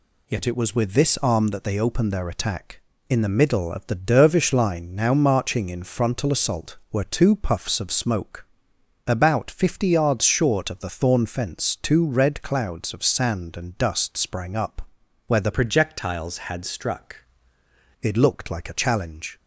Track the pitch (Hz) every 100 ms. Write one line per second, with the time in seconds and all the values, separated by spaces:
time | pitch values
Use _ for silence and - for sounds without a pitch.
0 | _ _ _ 107 123 117 117 117 104 110
1 | 160 - 131 113 107 101 104 101 120 -
2 | 110 95 87 - 110 90 _ - _ _
3 | _ 120 104 101 147 107 85 87 - 90
4 | 92 123 151 165 - 127 110 85 85 92
5 | 117 143 143 131 - 123 92 90 90 -
6 | 120 123 143 131 - 90 - - _ 107
7 | - - 185 214 - 104 - - 98 -
8 | 120 110 - - - _ _ _ _ _
9 | - 117 156 135 - - 185 - 190 165
10 | 151 120 - - 151 101 - - 92 -
11 | 131 127 113 - 107 78 - - - 156
12 | 165 123 139 143 - 135 104 85 - 104
13 | - - 123 101 85 85 87 - 117 -
14 | - - - 92 90 107 101 - - _
15 | _ _ _ 113 101 - 117 156 156 -
16 | 90 85 82 - - 87 87 - 123 98
17 | _ - _ _ _ _ _ _ _ _
18 | 110 104 135 - - 85 - - 131 113
19 | 85 80 - -